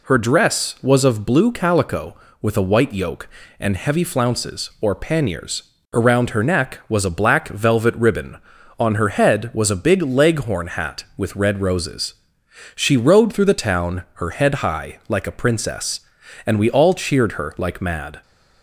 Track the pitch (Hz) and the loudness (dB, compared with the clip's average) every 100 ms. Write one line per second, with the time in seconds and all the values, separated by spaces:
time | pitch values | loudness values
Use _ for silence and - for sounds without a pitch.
0 | - 135 107 160 208 - - - 127 135 | 2 2 4 2 2 -2 -6 -6 2 4
1 | 135 110 101 135 233 240 170 170 - 82 | 4 0 2 2 2 0 0 2 0 -4
2 | 78 - - _ 107 104 92 107 101 98 | -8 -16 -20 _ -2 0 2 2 2 -2
3 | 87 - - - - _ 101 95 - 156 | -6 -6 -16 -20 -20 _ -4 -2 -2 -2
4 | 170 131 120 117 - - - _ 107 95 | -2 0 0 -2 -6 -10 -12 _ -4 -4
5 | - 160 127 76 - - _ _ _ 120 | -2 -2 -2 -4 -8 -12 _ _ _ 2
6 | 117 123 120 113 120 175 131 - _ 107 | 4 4 0 0 0 0 -2 -8 _ -2
7 | 95 82 110 147 - 101 113 113 113 - | -2 0 2 2 -2 -2 2 2 2 2
8 | 113 82 67 - _ _ - - 113 107 | 0 0 -10 -16 _ _ -20 -2 0 0
9 | 104 - 214 107 113 110 107 95 147 190 | -2 2 2 2 -2 -4 -2 0 2 2
10 | 147 127 160 156 113 90 85 - 78 - | 2 4 4 2 -4 -6 -6 -8 -8 -10
11 | - - 92 98 101 98 95 90 80 - | -18 -8 -6 0 -2 0 -2 -2 -4 -10
12 | - _ _ _ _ - - - - 131 | -12 _ _ _ _ -20 -20 -6 0 2
13 | 120 208 226 - 196 190 113 90 87 90 | 6 6 6 2 0 2 0 -2 -2 -6
14 | - - 85 - 139 - 95 78 71 - | -10 -8 -8 0 0 0 -4 -4 -10 -18
15 | - 104 - - 123 113 - 60 - - | -4 -4 -4 -2 -2 -2 -4 -8 -8 -10
16 | _ _ - - - 107 110 127 170 185 | _ _ -20 -10 -2 0 2 4 4 2
17 | - 143 110 - 76 - 90 - 90 80 | 0 0 0 -2 -10 -6 -6 -4 -6 -6
18 | 71 - _ _ _ _ | -10 -16 _ _ _ _